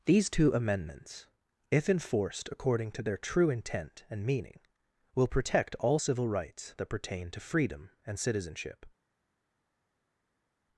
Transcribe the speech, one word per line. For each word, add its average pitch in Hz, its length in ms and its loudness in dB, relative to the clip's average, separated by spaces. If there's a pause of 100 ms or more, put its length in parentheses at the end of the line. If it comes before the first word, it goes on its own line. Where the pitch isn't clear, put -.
These 190 260 6
two 151 240 6
amendments, 98 720 -2 (420)
if 147 180 4
enforced 127 640 0
according 113 420 0
to 113 100 -6
their 107 140 -2
true 175 340 2
intent 104 580 -6
and 104 160 -6
meaning, 120 340 -4 (540)
will 127 140 4
protect - 480 0
all 139 240 2
civil 123 320 0
rights 95 480 -4
that - 140 -6
pertain 90 420 -8
to - 80 -10
freedom 80 500 -2 (160)
and 104 100 -6
citizenship. 98 680 -6 (1900)